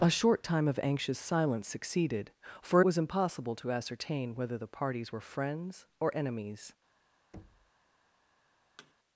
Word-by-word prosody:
A 170 Hz, -, +9 dB
short 230 Hz, +7 st, +5 dB
time 160 Hz, -3 st, +2 dB
of 140 Hz, -, +1 dB
anxious 140 Hz, -2 st, 0 dB
silence 150 Hz, -, +1 dB
succeeded, 150 Hz, -, -1 dB, 0.3 s
for 180 Hz, 0 st, +7 dB
was 185 Hz, -2 st, +5 dB
impossible 165 Hz, -8 st, 0 dB
to 125 Hz, +2 st, -4 dB
ascertain 120 Hz, +1 st, -4 dB
whether 120 Hz, -1 st, -3 dB
the 110 Hz, -1 st, -9 dB
parties 120 Hz, -5 st, -4 dB
were 110 Hz, -, -7 dB
friends 150 Hz, -, -6 dB
or 160 Hz, -, +1 dB
enemies. 110 Hz, -8 st, -5 dB
140 Hz, 125 wpm, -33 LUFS, 120-165 Hz, 0.3 s, A